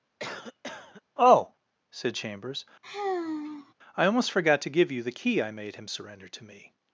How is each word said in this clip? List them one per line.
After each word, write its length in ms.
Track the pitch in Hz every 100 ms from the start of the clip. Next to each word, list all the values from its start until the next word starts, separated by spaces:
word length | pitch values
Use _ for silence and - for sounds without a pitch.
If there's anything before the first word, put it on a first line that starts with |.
| _ _ - - - _ - - - - _ -
"Oh," 340 | 254 180 92 _ _ _ _
said 240 | - 123
Chambers, 500 | - 113 101 120 143 - - - 403 403 370 330 311 302 294 - _ - -
"I 100 | 175
almost 240 | 240 -
forgot 300 | 196 160 143
to 60 | 156
give 220 | 143 165
you 100 | 127
the 160 | 117 -
key 240 | 247 202
I 100 | 110
made 240 | 107 104 -
him 120 | 104
surrender 400 | - 101 101 95
to 160 | -
me." 300 | 107 101 - _ _